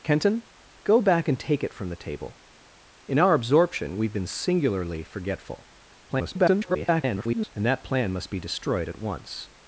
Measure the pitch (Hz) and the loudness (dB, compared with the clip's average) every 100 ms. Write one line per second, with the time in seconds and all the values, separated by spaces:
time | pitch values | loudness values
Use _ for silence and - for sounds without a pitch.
0 | - 151 202 226 - - - - - 226 | 2 2 2 0 -6 -20 -20 -8 2 4
1 | 202 170 156 135 - 147 - - 92 85 | 6 2 2 -2 0 -2 -2 -6 -8 -6
2 | - 73 - - - - - - - - | -8 -8 -8 -12 -20 -20 -20 -20 -20 -20
3 | - 131 190 156 117 147 175 - 76 92 | -2 2 4 4 4 4 4 0 -6 -2
4 | 110 104 90 - - 180 139 95 87 80 | -2 -2 -4 -4 0 2 2 0 -2 -6
5 | 78 101 92 95 - - - - - - | -8 -8 -6 -6 -8 -14 -16 -20 -20 -20
6 | - 131 131 185 180 196 - - 208 165 | -4 -4 -2 0 2 2 0 -2 2 0
7 | 135 98 117 160 214 - 110 127 - 131 | 0 -2 -2 -2 -2 -2 0 0 0 0
8 | 107 92 - 95 87 - 147 101 82 - | 0 -2 -4 -6 -6 -6 -2 -2 -2 -6
9 | 107 76 - - - - | -6 -6 -10 -16 -16 -20